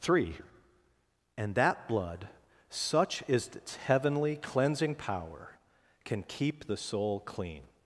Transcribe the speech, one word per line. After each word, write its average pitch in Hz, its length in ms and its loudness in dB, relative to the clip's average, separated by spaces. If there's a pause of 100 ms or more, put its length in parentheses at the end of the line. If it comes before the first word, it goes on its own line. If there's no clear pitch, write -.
Three, 131 320 2 (1040)
And 107 160 -2
that 131 340 2
blood, 90 400 -2 (440)
such - 560 2
is 127 260 4
its - 220 -12
heavenly 147 600 2
cleansing 147 600 2
power, 85 640 -6 (460)
can 104 180 -2
keep 151 420 -2
the 101 120 -2
soul 104 420 -2
clean. 82 460 -8 (200)